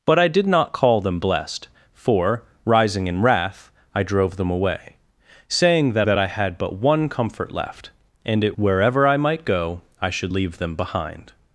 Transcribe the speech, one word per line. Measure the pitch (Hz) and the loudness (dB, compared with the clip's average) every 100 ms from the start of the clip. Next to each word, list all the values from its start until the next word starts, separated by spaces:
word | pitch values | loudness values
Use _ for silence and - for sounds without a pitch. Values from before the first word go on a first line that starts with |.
But | - 160 | 4 4
I | 175 | 4
did | 180 196 | 2 2
not | 175 - | 0 0
call | - 127 113 | 2 4 4
them | 98 87 | 0 -2
blessed, | 95 82 78 - - _ _ | -2 -2 -4 -14 -16 _ _
for, | _ - 101 90 113 _ _ | _ 0 0 0 -2 _ _
rising | - 113 110 98 | 2 2 2 -2
in | 92 90 | -2 0
wrath, | 120 104 92 - - _ _ | 2 2 -2 -10 -20 _ _
I | 101 | -4
drove | 104 98 95 92 | -2 0 0 -2
them | 90 | -4
away, | 90 95 82 - _ _ _ _ - _ | -2 -2 -4 -12 _ _ _ _ -20 _
saying | - 175 170 139 | 0 2 2 2
that | 107 | 2
that | 104 101 | 2 2
I | 95 | 0
had | - 98 87 | -2 -4 -2
but | 90 | -6
one | 95 127 156 151 | -2 0 0 -2
comfort | - 110 - - | -2 -4 -4 -8
left, | 85 - - - _ _ _ - | -6 -8 -12 -20 _ _ _ -2
and | 107 | 0
it | 107 - | 0 0
wherever | 101 95 110 131 139 | 2 4 2 4 2
I | 143 | 2
might | 147 160 | 0 -2
go | 139 90 85 87 _ _ | -2 -2 -2 -6 _ _
I | 95 | -6
should | - 92 | -4 -4
leave | 95 95 85 | -2 -4 -4
them | 87 | -6
behind. | 82 90 92 78 80 - _ _ | -4 -4 -4 -6 -12 -20 _ _